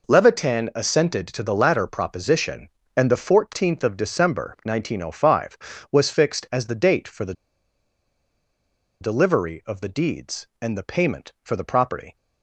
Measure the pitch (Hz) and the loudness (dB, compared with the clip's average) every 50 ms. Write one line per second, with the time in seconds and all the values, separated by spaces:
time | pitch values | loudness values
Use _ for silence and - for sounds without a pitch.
0 | _ - 131 175 202 240 226 - - 139 120 113 113 117 - 117 104 - - 156 | _ 6 4 6 6 6 4 4 -2 -2 -2 -2 -4 -4 -6 -6 -6 0 0 0
1 | 165 170 - 101 90 - - - 107 110 101 101 120 156 170 120 92 85 - - | 0 0 -2 -4 -6 -6 -10 -8 -4 -2 2 4 4 4 4 2 -2 -4 -4 -6
2 | 90 - - 90 87 120 160 156 - - - 117 - - _ _ _ _ _ 131 | -6 -4 -6 -6 0 2 2 2 0 -6 -8 -12 -16 -20 _ _ _ _ _ 0
3 | 127 123 123 - - - 180 214 208 _ - - 190 175 165 - - 120 98 92 | 2 2 2 0 2 4 4 4 4 _ -6 -2 -2 -2 0 0 -2 -4 -2 -2
4 | 107 - - - 175 180 131 82 62 - - _ _ 110 110 113 107 - 120 95 | -6 -4 0 0 0 0 0 -4 -8 -10 -14 _ _ -4 -4 -4 -4 -4 -6 -6
5 | 85 80 - - - 156 131 82 - - - _ - - - - - _ - 143 | -6 -8 -2 2 4 4 4 4 0 -6 -16 _ -20 -18 -18 -18 -10 _ 2 2
6 | 139 - - - 151 143 - - - _ - 131 113 110 117 110 170 185 170 113 | 2 4 2 2 2 2 0 -10 -8 _ -6 -4 -4 -4 -4 2 2 2 2 2
7 | - - - - 107 92 95 _ _ _ _ _ _ _ _ _ _ _ _ _ | -4 -10 -10 -8 -8 -8 -8 _ _ _ _ _ _ _ _ _ _ _ _ _
8 | _ _ _ _ _ _ _ _ _ _ _ _ _ _ _ _ _ _ _ _ | _ _ _ _ _ _ _ _ _ _ _ _ _ _ _ _ _ _ _ _
9 | - 110 107 123 180 196 170 117 87 82 82 - _ - 104 95 - 98 98 - | -6 -4 2 2 2 2 2 0 0 -4 -8 -12 _ -10 -10 -8 -8 -8 -4 -4
10 | 170 156 90 65 62 - - - - _ _ _ 117 117 107 98 92 - - 175 | -4 -4 -4 -6 -10 -14 -14 -14 -14 _ _ _ -8 -6 -6 -6 -10 -6 -2 -2
11 | 180 151 90 65 - - _ _ _ - 120 95 90 - - 127 127 - - - | 0 0 -2 -6 -12 -20 _ _ _ -6 -6 -6 -4 0 2 2 2 2 -4 -12
12 | - - _ _ _ _ _ _ | -12 -18 _ _ _ _ _ _